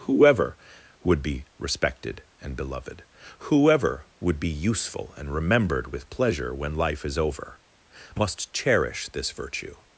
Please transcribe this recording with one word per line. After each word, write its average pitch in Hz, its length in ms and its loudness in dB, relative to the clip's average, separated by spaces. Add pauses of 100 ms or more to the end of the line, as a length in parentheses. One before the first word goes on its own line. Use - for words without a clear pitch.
Whoever 131 520 6 (460)
would 85 180 4
be 67 240 -4 (140)
respected - 640 -4 (160)
and - 160 -8
beloved; 64 480 -8 (360)
whoever 143 680 4 (120)
would 87 200 0
be 90 100 -2
useful 82 680 -4
and 71 180 -8
remembered 80 600 0
with 67 200 -10
pleasure 69 440 -2
when 73 200 -6
life 78 300 -2
is 73 140 -4
over, - 420 -4 (560)
must - 380 -4
cherish 82 560 0
this 67 220 -8
virtue. - 440 -10 (220)